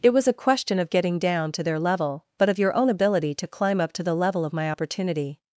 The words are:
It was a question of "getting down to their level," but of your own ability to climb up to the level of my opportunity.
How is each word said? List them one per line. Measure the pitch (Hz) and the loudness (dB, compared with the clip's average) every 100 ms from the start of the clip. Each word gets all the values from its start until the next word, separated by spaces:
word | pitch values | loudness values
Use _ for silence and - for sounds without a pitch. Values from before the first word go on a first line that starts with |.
It | 240 | 6
was | 247 254 | 4 2
a | |
question | 240 - 262 - 190 | 0 0 0 0 -2
of | 170 | 0
"getting | 185 180 175 | 0 0 0
down | 180 175 156 | 0 0 -2
to | 156 | -4
their | 165 156 | -2 0
level," | 175 185 151 139 _ _ | 0 0 -2 -4 _ _
but | 196 | 2
of | 196 | 2
your | 196 | 0
own | - 254 | 2 2
ability | 190 202 190 151 | 2 2 2 -2
to | 143 - | -4 -10
climb | - 196 196 | -2 0 0
up | 165 | -2
to | - | -2
the | 175 | -2
level | 165 180 185 | 0 0 0
of | 156 | -2
my | 160 156 | -2 -4
opportunity. | 156 156 - 185 156 139 147 _ | -4 -6 -4 -4 -4 -6 -10 _